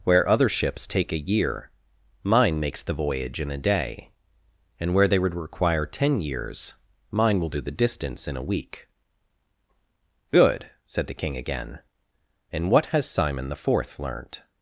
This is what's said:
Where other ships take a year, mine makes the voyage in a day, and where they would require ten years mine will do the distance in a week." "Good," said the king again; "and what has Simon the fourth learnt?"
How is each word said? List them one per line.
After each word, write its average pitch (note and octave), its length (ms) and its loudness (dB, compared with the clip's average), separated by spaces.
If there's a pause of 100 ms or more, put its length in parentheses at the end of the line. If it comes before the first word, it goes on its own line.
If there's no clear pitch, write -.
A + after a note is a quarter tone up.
Where F2+ 240 4
other A2+ 220 4
ships - 380 -2
take - 240 -2
a E2 80 -2
year, D2 520 -2 (520)
mine G2 360 2
makes D2+ 240 -4
the F2+ 100 -4
voyage C#2 460 -4
in C#2+ 120 -4
a C#2 60 -6
day, C#2 540 -2 (680)
and F2 140 -2
where G2 140 6
they F#2+ 120 4
would F2+ 160 0
require E2 500 0
ten C#3 360 0
years B1 520 -4 (360)
mine G#2+ 300 2
will E2 80 0
do D2 120 -2
the C#2 100 -6
distance D2 580 -2
in C#2 80 -4
a B1+ 60 -6
week." D#2 460 -6 (1400)
"Good," A2+ 400 4 (160)
said D2+ 200 -2
the - 80 -8
king C#2 220 -4
again; B1 440 -8 (720)
"and E2 180 -2
what C#3 160 6
has - 220 0
Simon C#2 400 0
the C#2+ 80 -6
fourth G#2+ 420 -2
learnt?" B1+ 440 -8 (200)